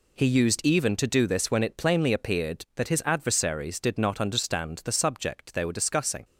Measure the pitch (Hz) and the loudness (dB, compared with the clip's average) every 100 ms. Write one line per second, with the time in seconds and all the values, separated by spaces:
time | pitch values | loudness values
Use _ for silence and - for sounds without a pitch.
0 | _ - 135 127 117 - 147 170 123 101 | _ 0 2 4 4 4 2 4 2 0
1 | 123 135 110 95 - 110 110 - 165 175 | 2 2 2 2 2 0 0 0 0 2
2 | 147 107 - 90 78 87 - - 123 160 | 2 0 0 -2 -2 -6 -10 -6 -2 0
3 | - 160 123 - 87 78 73 - 123 113 | 0 -2 0 0 0 -2 -6 -2 -2 0
4 | 107 98 104 110 - 85 80 85 - - | -2 0 -2 -2 -2 -4 -4 -8 -4 -2
5 | 160 120 87 - - - 85 85 - 156 | -2 -2 -6 -6 -8 -4 -4 -2 -2 -2
6 | - - - | -4 -8 -12